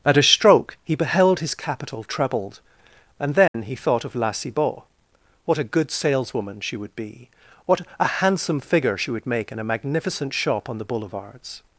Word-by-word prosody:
At 145 0 +5
a 145 - +7
stroke 200 +9 +7
he 160 - -1
beheld 185 +2 +3
his 160 - -2
capital 130 -6 -8
trebled; 120 -6 -4 0.6
and 145 0 -3
then 180 -12 +5
he 130 +3 -8
thought 120 -1 0
of - - -10
La 110 -3 -1
Cibot. - - -3 0.6
What 165 -2 +1
a 145 - -4
good 155 +4 -1
saleswoman 115 -8 -2
she 120 - -5
would 105 +1 -12
be! 115 +2 -12 0.4
What 180 -1 +2 0.2
a - - +3
handsome 185 -6 +1
figure 170 +4 +1
she - - -3
would 115 -2 -6
make 120 -4 -3
in 110 - -9
a 110 +1 -6
magnificent 145 +4 -3
shop 105 -1 -1
on 115 - -7
the 110 - -9
boulevards! 100 -4 -9
130 Hz, 185 wpm, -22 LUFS, 110-160 Hz, 0.6 s, a